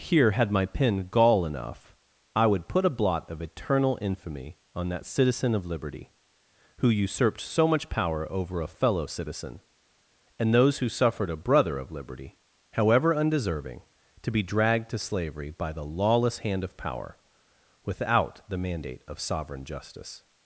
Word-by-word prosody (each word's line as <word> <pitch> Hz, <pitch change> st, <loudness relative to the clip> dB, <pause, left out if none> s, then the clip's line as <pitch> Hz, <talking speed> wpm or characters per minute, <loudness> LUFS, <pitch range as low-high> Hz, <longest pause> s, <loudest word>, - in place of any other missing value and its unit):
Here, 145 Hz, -11 st, +5 dB
had 115 Hz, 0 st, +1 dB
my 95 Hz, -2 st, +3 dB
pen 95 Hz, -2 st, 0 dB
gall 115 Hz, -3 st, +6 dB
enough, 70 Hz, -5 st, -9 dB, 0.4 s
I 115 Hz, +1 st, +5 dB
would 95 Hz, -6 st, +1 dB
put 185 Hz, +1 st, +1 dB
a 145 Hz, -9 st, +1 dB
blot 90 Hz, -7 st, 0 dB
of 80 Hz, -2 st, -9 dB
eternal 125 Hz, -, 0 dB
infamy 85 Hz, -9 st, -7 dB, 0.2 s
on 90 Hz, 0 st, -4 dB
that 90 Hz, 0 st, -6 dB
citizen 125 Hz, -2 st, +2 dB
of 100 Hz, -5 st, -2 dB
liberty, 85 Hz, -3 st, -8 dB, 0.7 s
who 125 Hz, -, +4 dB
usurped 105 Hz, +2 st, +1 dB
so 160 Hz, -, +2 dB
much 160 Hz, -2 st, +1 dB
power 80 Hz, -2 st, -2 dB
over 90 Hz, -2 st, -4 dB
a 80 Hz, -, -4 dB
fellow -, -, 0 dB
citizen, -, -, -8 dB, 0.8 s
and 115 Hz, 0 st, +2 dB
those 130 Hz, +4 st, +6 dB
who 125 Hz, -, 0 dB
suffered 115 Hz, -4 st, +1 dB
a 80 Hz, -, -4 dB
brother 75 Hz, -, +3 dB
of 65 Hz, +2 st, -9 dB
liberty, 65 Hz, -3 st, -12 dB, 0.3 s
however 120 Hz, +10 st, +5 dB
undeserving, 100 Hz, -, -1 dB, 0.4 s
to -, -, -3 dB
be 110 Hz, -2 st, +1 dB
dragged 110 Hz, +4 st, +2 dB
to 115 Hz, -, -4 dB
slavery 80 Hz, -8 st, -5 dB
by 80 Hz, 0 st, -6 dB
the 80 Hz, -2 st, -9 dB
lawless 115 Hz, +9 st, +2 dB
hand 95 Hz, -3 st, -3 dB
of 95 Hz, -, -8 dB
power, -, -, -8 dB, 0.7 s
without -, -, 0 dB
the 95 Hz, -, -4 dB
mandate 85 Hz, -8 st, -6 dB
of -, -, -12 dB
sovereign 70 Hz, -3 st, -5 dB
justice. -, -, -12 dB
95 Hz, 160 wpm, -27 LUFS, 80-120 Hz, 0.8 s, gall